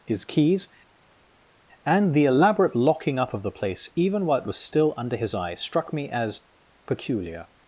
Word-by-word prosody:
His 110 -5 -2
keys, 180 +6 +2 1.2
and 195 -4 +3
the 150 0 +5
elaborate 185 +8 +4
locking 150 +2 +1
up 130 0 -1
of 100 - -6
the - - -4
place 95 - -3
even 190 +3 0
while 150 - +2
it - - -11
was - - -4
still 155 0 +2
under 120 0 -4
his 115 -3 -1
eye, 85 -1 -4
struck 165 - -3
me 145 -3 -5
as 115 -3 -1 0.4
peculiar. 85 -1 -5
145 Hz, 170 wpm, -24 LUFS, 115-170 Hz, 1.2 s, the